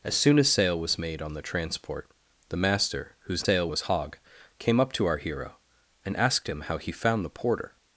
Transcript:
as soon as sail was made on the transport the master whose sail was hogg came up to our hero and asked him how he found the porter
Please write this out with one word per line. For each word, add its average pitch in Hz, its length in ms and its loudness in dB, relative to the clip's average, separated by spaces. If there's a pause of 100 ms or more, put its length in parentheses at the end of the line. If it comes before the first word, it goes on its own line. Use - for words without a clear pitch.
as - 140 0
soon 147 220 6
as 139 120 4
sail 90 280 2
was 82 180 -2
made 82 240 -6
on 78 140 -6
the 76 80 -8
transport - 640 -6 (400)
the 90 80 -4
master 95 580 0 (100)
whose 90 200 -4
sail 90 280 2
was 85 140 -2
hogg 78 360 -2 (400)
came 117 220 2
up 131 140 2
to 107 120 0
our 82 120 2
hero 71 400 -8 (480)
and 98 100 -4
asked 123 320 0
him 73 140 -6
how - 160 -4
he 87 140 -8
found 110 340 0
the 76 40 -8
porter - 460 -4 (200)